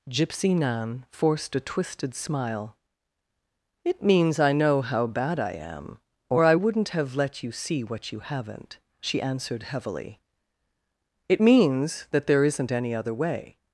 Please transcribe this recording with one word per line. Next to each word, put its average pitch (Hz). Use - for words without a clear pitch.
Gypsy 160
Nan 123
forced 156
a 135
twisted -
smile. 113
"It 349
means 170
I 143
know 147
how 120
bad 131
I 101
am, 80
or 165
I 160
wouldn't 208
have 139
let 139
you 117
see 139
what 110
you 107
haven't," 117
she -
answered 127
heavily. 107
"It 185
means 165
that 143
there 143
isn't 139
any 120
other 113
way. 147